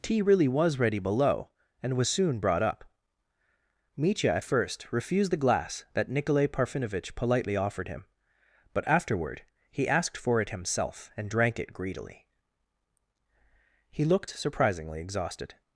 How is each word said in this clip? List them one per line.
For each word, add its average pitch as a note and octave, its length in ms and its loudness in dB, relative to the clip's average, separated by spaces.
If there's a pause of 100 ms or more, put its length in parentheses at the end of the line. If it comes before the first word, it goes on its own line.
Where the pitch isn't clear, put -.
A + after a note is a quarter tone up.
Tea A3 200 0
really F#3+ 260 6
was C#3+ 320 2
ready A2 200 2
below, G2 500 2 (340)
and C3 140 -2
was C#3+ 120 2
soon E3 320 2
brought F#2+ 240 2
up. - 220 -2 (1120)
Mitya D3 360 2
at F2+ 120 0
first - 500 -2
refused F3+ 380 0
the F3+ 60 0
glass B2 480 0 (100)
that G#2 140 0
Nikolay C#3+ 380 2
Parfenovitch A#2+ 680 -4
politely A#2+ 420 0
offered F#2+ 320 -2
him, - 160 -10 (680)
but - 140 -2
afterward G2+ 560 -2 (280)
he B2+ 180 -4
asked D#3+ 280 -2
for A#2 240 0
it G2+ 100 -4
himself - 640 -6
and G#2 140 -6
drank A#2 280 2
it - 140 -8
greedily. C#2+ 540 -10 (1600)
He D3+ 140 -2
looked F3 240 2
surprisingly E2+ 720 -2
exhausted. F2+ 540 -6 (220)